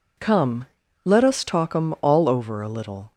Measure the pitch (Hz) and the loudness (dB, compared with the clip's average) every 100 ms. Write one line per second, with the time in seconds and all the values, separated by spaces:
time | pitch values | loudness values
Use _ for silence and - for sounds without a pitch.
0 | _ _ - 208 131 120 127 _ _ _ | _ _ 0 2 2 -4 -10 _ _ _
1 | 180 208 262 262 - 170 165 160 160 156 | 2 4 4 0 -4 -2 -2 -2 -4 -2
2 | 143 151 151 123 110 107 107 113 107 98 | 2 4 4 0 -2 -8 -8 -8 -8 -12
3 | 107 | -12